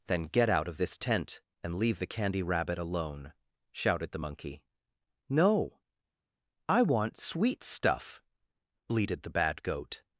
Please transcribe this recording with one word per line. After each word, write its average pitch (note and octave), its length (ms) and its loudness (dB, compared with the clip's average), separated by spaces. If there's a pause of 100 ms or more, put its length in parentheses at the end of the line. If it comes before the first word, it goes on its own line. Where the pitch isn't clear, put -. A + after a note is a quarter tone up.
"Then E2+ 160 0
get A#2 260 2
out D#2+ 180 2
of D#2+ 120 -8
this F2+ 200 -2
tent - 440 -2 (220)
and E2+ 120 -4
leave G#2+ 240 0
the F#2 80 -4
Candy G2 340 -2
Rabbit E2+ 360 0
alone!" D#2+ 560 -4 (360)
shouted E2+ 420 -2
the D#2+ 140 -6
Monkey. D2 400 -8 (640)
"No! D#3+ 520 2 (880)
I A3 140 4
want A#2 340 2
sweet - 480 0
stuff!" - 580 0 (640)
bleated G2+ 360 0
the E2+ 80 -10
bad D#2 320 0
Goat. D2+ 400 -6 (160)